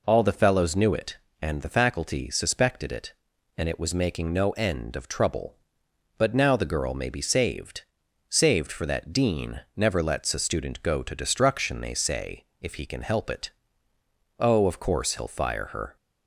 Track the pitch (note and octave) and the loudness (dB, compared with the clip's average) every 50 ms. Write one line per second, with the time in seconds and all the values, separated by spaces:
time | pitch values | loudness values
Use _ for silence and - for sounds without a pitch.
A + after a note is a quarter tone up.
0 | _ - A2 A#2 G#2+ G2+ - - A2 G2+ F#2+ F#2+ F2 E2 D#2+ F#2+ G#2+ G#2+ E2 D#2+ | _ 4 4 6 4 2 2 4 4 6 6 4 2 2 2 2 2 2 2 0
1 | - - - - _ _ _ _ - D#2 D2+ D2 C#2 D#2+ - A#2+ A#2+ B2 - E2+ | -4 -8 -14 -16 _ _ _ _ -6 -4 -4 -4 -6 -2 2 2 2 2 0 -2
2 | D#2+ - - C#2 B1+ D2 - - - E2+ - - B2+ B2+ - - D2+ C2 B1+ A1+ | -6 -4 -6 -6 -6 -4 -4 -4 -2 -2 2 2 2 2 2 -4 -8 -8 -8 -8
3 | - - _ _ _ _ _ _ _ _ _ - E2 E2 - - E2 E2 F2 F2+ | -10 -14 _ _ _ _ _ _ _ _ _ -4 -2 -2 -2 -4 -4 -2 0 0
4 | F2+ F2 - - E2 E2 E2+ F#2 G2 G2+ - - A2+ G2 D#2 B1+ A1+ A1+ A#1 C2 | 0 0 0 -2 -4 -2 0 2 0 0 0 0 -2 -2 -2 -4 -8 -8 -8 -10
5 | - _ - - A2+ F2 D2 A#1+ G1+ - _ _ _ _ _ _ _ _ _ _ | -10 _ -2 0 0 0 0 -4 -8 -10 _ _ _ _ _ _ _ _ _ _
6 | _ _ _ _ A2+ G#2+ A2 C3 C#3 C#3+ C3 G#2+ F2+ C#2+ D#2 D2+ C2 B1+ C2 C2+ | _ _ _ _ 0 2 4 4 4 4 4 2 2 0 0 -2 0 -2 -2 -4
7 | C2 B1+ C2 C#2+ C#2+ - - C3 B2 F#2 A1 G1+ G1+ - - - - _ _ _ | -6 -6 -6 -6 -4 0 2 2 2 2 -2 -6 -10 -12 -14 -16 -16 _ _ _
8 | _ _ _ _ _ _ - - D#3+ D#3+ A#2 E2 D2 - - - F2 D2 C#2+ B1 | _ _ _ _ _ _ 2 4 4 6 4 4 0 -2 -6 -6 -2 -2 -2 -4
9 | - D2+ E2+ B2+ C3+ A2+ E2 C#2+ A#1+ A#1 A#1 B1+ - _ _ - G#2 A2 F#2 F2+ | -4 -2 0 2 2 2 2 -2 -4 -6 -8 -10 -12 _ _ 0 0 2 2 2
10 | D#2+ D#2+ C#2+ - - - - D2 - - - D#2+ D2 C2+ B2 - - E2+ D2+ C#2 | 2 2 0 -2 -2 -4 -4 -2 0 0 0 0 0 -4 -8 -4 -2 0 0 0
11 | B1+ - - - D2 - - - B2 C3+ - - - - B1+ A#1 A#1 A#1 A#1 - | -2 -6 -8 -6 -4 -4 2 4 4 2 2 0 -6 -6 -4 -6 -8 -6 -4 -4
12 | - - C#2+ A1 G1+ G1+ G1+ - _ _ _ _ - - - - C#2+ - - B1+ | -2 -2 -2 -4 -4 -8 -12 -14 _ _ _ _ -12 -10 -8 -10 -10 -8 -8 -10
13 | - - G#2+ A2 - - A#1+ - - - _ _ _ _ _ _ _ _ _ _ | -4 -2 -2 -2 -2 -4 -8 -8 -8 -14 _ _ _ _ _ _ _ _ _ _
14 | _ _ _ _ _ _ _ - A#2 A#2+ A#2 A2 G2+ F#2 E2 - - G2 F2+ C2 | _ _ _ _ _ _ _ 0 2 4 6 6 4 4 2 0 0 0 0 0
15 | - - - - A#1+ - - - C#2 B1 A1+ G#1 G1+ - - A1 G#1 G1+ - _ | 0 -2 -4 -4 -8 -8 -4 -2 -2 -2 -2 -4 -6 -8 -8 -8 -8 -8 -10 _
16 | _ _ _ _ _ | _ _ _ _ _